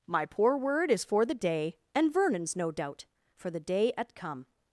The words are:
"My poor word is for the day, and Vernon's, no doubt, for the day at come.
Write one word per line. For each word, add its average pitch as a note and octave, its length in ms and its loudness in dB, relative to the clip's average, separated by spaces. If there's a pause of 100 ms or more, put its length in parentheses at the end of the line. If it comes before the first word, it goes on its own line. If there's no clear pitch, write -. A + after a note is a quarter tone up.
"My E3 180 0
poor A3+ 320 2
word C#4+ 340 0
is F#3+ 140 2
for G#3 200 2
the C#4 100 -4
day, E3 420 -2 (160)
and D4+ 200 2
Vernon's, C4+ 420 0
no E3+ 160 -2
doubt, D3 340 -6 (300)
for - 160 -8
the E3 100 -6
day G3 360 0
at - 180 -8
come. C#3+ 320 -10 (260)